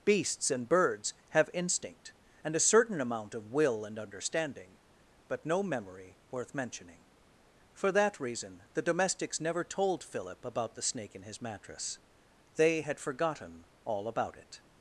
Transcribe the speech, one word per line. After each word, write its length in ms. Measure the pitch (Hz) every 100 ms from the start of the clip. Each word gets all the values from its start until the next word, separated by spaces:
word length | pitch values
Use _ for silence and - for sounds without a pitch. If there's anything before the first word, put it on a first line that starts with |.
Beasts 460 | - 202 139 - -
and 180 | 127 117
birds 460 | 175 160 104 - - _
have 200 | 156 156
instinct, 600 | 175 175 - 92 - - - - -
and 120 | 156
a 40 | 156
certain 400 | - 220 233 175
amount 360 | 123 113 104
of 160 | 117 107
will 340 | 135 151 110
and 140 | 107 110
understanding, 800 | 107 98 - 165 156 104 92 95 _ - - - _
but 180 | 160
no 160 | 147 175
memory 560 | 202 131 98 92 92 - _
worth 240 | 127 117
mentioning. 500 | 143 123 - 87 82 - _ - _ _ _ -
For 180 | - 196
that 300 | 185 202 -
reason 420 | 127 117 98 92 -
the 100 | -
domestics 580 | 156 170 185 - 160 -
never 240 | 156 170
told 380 | 160 - 196 170
Philip 420 | - 120 92 90
about 300 | 123 120 113
the 80 | -
snake 320 | - 127 104
in 80 | 95
his 180 | 104 101
mattress, 580 | 117 101 - 78 - - _ _ _ _ _
they 260 | - 160 160
had 220 | 147 139
forgotten 680 | - 131 165 147 87 85 82 _
all 220 | - 101 107
about 280 | 120 101 -
it. 240 | - - _ _